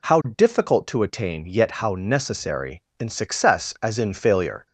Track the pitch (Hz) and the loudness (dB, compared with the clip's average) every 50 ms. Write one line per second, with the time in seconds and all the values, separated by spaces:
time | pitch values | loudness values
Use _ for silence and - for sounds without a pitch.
0 | - - 156 165 - 120 107 - 214 226 - - - - 135 107 - - - 120 | 4 4 4 4 4 -2 2 4 2 4 4 0 2 2 2 2 2 0 0 0
1 | 104 98 - - 110 90 82 78 78 87 92 110 113 - - - 113 110 95 92 | 0 0 -2 -4 -4 -4 -4 -6 -10 -4 2 2 2 2 2 -4 -4 -2 -2 -2
2 | 92 104 131 139 135 - 107 - - 87 73 65 67 65 76 92 _ _ _ _ | -2 0 0 -2 -2 -4 -8 -6 -4 -4 -4 -4 -6 -8 -10 -14 _ _ _ _
3 | 117 113 - - 110 - - - - - 98 87 - - - - - 110 107 113 | -10 -8 -6 -6 -6 -6 -2 2 4 4 4 4 -2 -10 -8 -4 -4 -4 -2 0
4 | 113 104 95 - - 117 101 92 90 69 50 - _ _ | -2 -2 -2 2 4 4 4 4 2 -2 -6 -10 _ _